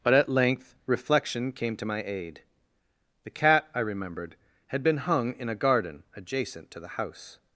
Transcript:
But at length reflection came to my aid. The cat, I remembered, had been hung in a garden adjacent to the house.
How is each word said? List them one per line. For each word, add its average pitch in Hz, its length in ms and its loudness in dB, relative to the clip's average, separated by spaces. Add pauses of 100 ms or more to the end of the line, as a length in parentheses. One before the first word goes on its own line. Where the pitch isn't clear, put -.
But 123 100 6
at 143 160 6
length 131 460 0 (100)
reflection 127 640 0
came 117 260 -4
to 107 80 -8
my 107 180 -4
aid. 92 380 -8 (800)
The - 60 -14
cat, 156 460 4
I 131 60 0
remembered, 92 540 -6 (320)
had 135 140 -4
been 156 160 2
hung 131 360 0
in 120 160 -8
a 113 60 -4
garden 107 480 0 (120)
adjacent 104 560 -8
to - 80 -14
the 85 160 -14
house. - 420 -8 (180)